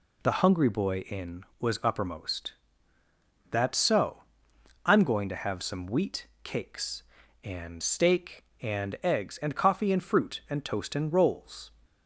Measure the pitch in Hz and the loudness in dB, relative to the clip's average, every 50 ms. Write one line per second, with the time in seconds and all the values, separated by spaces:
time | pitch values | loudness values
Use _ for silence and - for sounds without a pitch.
0 | _ _ _ _ _ 127 - - - 190 190 165 151 120 101 113 101 95 92 95 | _ _ _ _ _ 0 2 4 4 4 6 6 4 2 4 2 0 0 0 -2
1 | 95 - 104 95 90 87 87 90 95 _ _ _ - 117 107 - - 117 - - | -4 -6 -8 -8 -8 -8 -10 -12 -14 _ _ _ -2 -2 -2 0 0 -2 0 0
2 | 101 90 82 78 - - - - _ - _ _ _ _ _ _ _ _ _ _ | -4 -4 -4 -8 -8 -8 -8 -6 _ -12 _ _ _ _ _ _ _ _ _ _
3 | _ _ _ _ _ _ _ _ _ _ - 117 120 127 - - - - 220 202 | _ _ _ _ _ _ _ _ _ _ 0 0 0 2 0 -2 2 4 4 4
4 | 123 80 - - _ _ _ _ _ _ _ _ _ - _ _ _ - 196 214 | 4 2 -2 -12 _ _ _ _ _ _ _ _ _ -20 _ _ _ 4 6 6
5 | 185 - 113 104 101 92 92 - - 104 95 90 - - 95 92 90 90 107 143 | 6 4 2 0 0 -4 -6 -4 -4 -4 -4 -4 -6 -8 -6 -6 -6 -2 -2 -2
6 | 196 - - - - _ _ _ _ - - 117 98 _ - - - - - - | -2 -2 -6 -12 -14 _ _ _ _ -6 -6 -6 -6 _ -10 -10 -10 -10 -10 -14
7 | _ _ _ - - _ _ _ - 104 92 87 85 85 85 85 - - - - | _ _ _ -20 -20 _ _ _ -10 -10 -8 -8 -10 -10 -10 -6 -4 -4 0 2
8 | 170 175 185 180 180 - - - _ _ _ _ - 110 104 101 101 101 - - | 4 4 4 2 0 -10 -20 -20 _ _ _ _ -6 -4 -2 -2 -2 -4 -6 -4
9 | - 180 156 113 98 - - - - 151 139 - - 190 190 - 214 196 190 185 | -2 0 0 0 -2 -6 -10 -6 -6 -4 -4 2 2 2 2 2 0 0 0 0
10 | - - - 180 107 - - - _ - 143 147 - - - 104 - - - 143 | 0 2 2 2 2 2 -8 -14 _ -6 -6 -6 -4 -4 -4 -4 -4 -4 -4 -4
11 | 156 156 156 185 180 135 - - - - - - - - _ _ _ _ _ _ | -2 0 4 4 4 4 2 -2 -12 -18 -18 -18 -18 -20 _ _ _ _ _ _
12 | _ | _